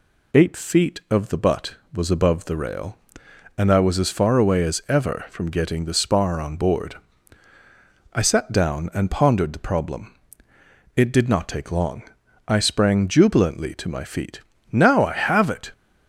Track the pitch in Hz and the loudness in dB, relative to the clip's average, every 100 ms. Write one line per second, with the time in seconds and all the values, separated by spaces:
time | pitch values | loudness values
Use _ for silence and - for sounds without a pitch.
0 | _ _ _ 139 170 - - 170 175 - | _ _ _ 4 4 0 0 0 0 -6
1 | _ 107 107 82 95 - - - _ - | _ -2 -2 0 0 0 -8 -18 _ -6
2 | 85 85 90 82 - 80 65 50 69 - | -2 2 2 0 -4 -8 -6 -8 -12 -14
3 | _ - - - - - 101 95 95 90 | _ -20 -20 -20 -16 -2 4 6 4 2
4 | 92 - 104 127 101 92 85 - - 143 | -2 0 2 4 4 2 0 -4 -2 -2
5 | 123 - - - 85 85 80 82 80 82 | -2 -8 -12 -8 -4 -4 -4 -4 -4 -4
6 | - 101 95 82 76 80 90 82 - - | 0 0 0 -2 -6 -2 0 0 -4 -16
7 | _ _ _ _ _ _ _ _ _ _ | _ _ _ _ _ _ _ _ _ _
8 | _ 113 107 - - 110 82 73 82 98 | _ -4 0 0 0 0 0 -2 -4 -2
9 | 98 - 143 107 80 - - 87 71 62 | -2 2 2 2 -2 -6 -4 -4 -4 -10
10 | 57 _ _ - _ _ _ _ _ - | -12 _ _ -20 _ _ _ _ _ 0
11 | 123 127 123 95 - 76 - 85 82 64 | 2 2 2 -2 -2 -10 -4 -2 -2 -6
12 | - _ _ _ - 107 - - 104 101 | -18 _ _ _ -4 -2 0 2 2 2
13 | 98 143 214 139 85 - 78 - 87 67 | 2 4 4 4 2 -2 -10 -8 -10 -10
14 | - - 69 - _ _ _ 113 208 262 | -10 -10 -10 -14 _ _ _ 2 4 4
15 | 92 - - 190 175 87 - - _ _ | 0 -2 -2 0 0 -4 -10 -20 _ _